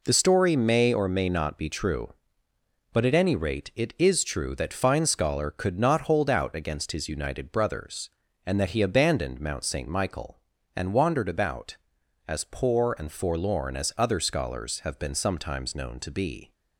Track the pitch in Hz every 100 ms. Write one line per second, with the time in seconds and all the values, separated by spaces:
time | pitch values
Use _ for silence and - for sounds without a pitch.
0 | - - 190 185 185 147 113 117 123 113
1 | 95 95 92 90 76 - 78 - 98 67
2 | 57 - _ _ _ _ _ _ _ 117
3 | 127 156 185 107 78 67 - - 117 -
4 | 180 180 - 95 65 67 78 - 127 143
5 | 160 - 80 71 73 - 101 90 123 156
6 | - 151 139 110 69 80 78 76 - 82
7 | 73 73 71 69 69 - 107 60 - -
8 | - _ _ _ - 98 92 110 98 123
9 | 156 135 69 64 76 69 - 67 62 92
10 | 95 - - - _ _ _ - 92 110
11 | 165 151 90 87 98 62 - - _ _
12 | _ _ - 78 - - 127 117 120 -
13 | 76 - 92 85 98 90 67 65 76 -
14 | 117 95 - 76 62 62 57 - - 71
15 | 71 67 107 87 - 67 64 71 64 62
16 | - 69 92 62 - _ _